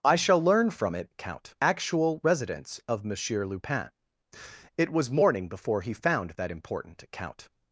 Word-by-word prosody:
I - - +7
shall 175 0 +5
learn 215 +6 +5
from - - -3
it - - -8
account - - -12
actual 160 -2 +2
residence 165 +2 -1
of 115 -4 -3
Monsieur 105 0 -3
Lupin." 95 -1 -4 0.9
It 165 -1 +1
was 160 -6 +1
morning 95 -10 +3
before 95 +3 -3
he 115 +2 -6
found 90 -5 0
that 90 +1 -6
important 80 -1 -10
account. - - -12
120 Hz, 155 wpm, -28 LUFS, -, 0.9 s, I